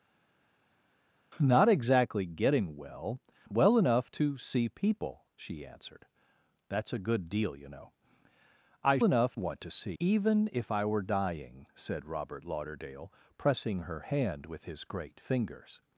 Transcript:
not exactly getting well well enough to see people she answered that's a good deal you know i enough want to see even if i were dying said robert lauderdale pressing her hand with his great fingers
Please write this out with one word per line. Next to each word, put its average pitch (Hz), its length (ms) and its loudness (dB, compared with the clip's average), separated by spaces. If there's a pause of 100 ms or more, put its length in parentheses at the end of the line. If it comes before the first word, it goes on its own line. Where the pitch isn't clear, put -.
(1400)
not 139 300 8
exactly 123 560 4
getting 98 520 0
well 73 420 -8 (320)
well 151 260 4
enough 127 360 2
to 147 240 0
see 120 320 -2
people 190 560 -4 (100)
she 73 300 -10
answered - 400 -18 (640)
that's 104 240 -4
a 117 60 -4
good 95 300 0
deal 95 260 0
you 71 140 -16
know 69 240 -16 (920)
i 139 200 6
enough 127 340 4
want 87 260 -4
to - 80 -10
see - 280 -4
even 214 540 2
if 123 180 -4
i 104 140 0
were 107 180 0
dying 85 720 -4
said - 320 -8
robert 73 380 -8
lauderdale 76 680 -8 (240)
pressing 117 440 0
her 80 200 -6
hand 90 460 -4
with 80 180 -12
his 80 200 -10
great 80 360 -10
fingers 117 600 -6 (160)